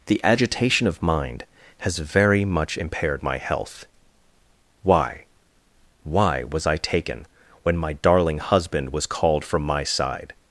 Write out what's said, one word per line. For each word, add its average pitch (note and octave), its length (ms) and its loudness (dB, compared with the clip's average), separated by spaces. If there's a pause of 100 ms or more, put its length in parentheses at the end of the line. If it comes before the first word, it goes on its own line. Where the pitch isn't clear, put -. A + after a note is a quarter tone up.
The G#2+ 160 2
agitation A#2+ 640 2
of E2+ 140 -2
mind C#2+ 440 -2 (340)
has F2 180 -4
very G2+ 480 4
much E2 320 0
impaired D#2 480 -4
my C2+ 140 -2
health. - 480 -6 (960)
Why, D#2 420 2 (760)
why D#2 480 0
was D#2+ 140 -4
I D#2 120 0
taken - 500 -4 (360)
when E2+ 140 0
my D#2+ 160 -4
darling E2 460 4
husband D#2 540 0
was D2+ 140 -4
called D2+ 360 0
from D#2 200 -2
my D2 200 -2
side? - 500 -4 (180)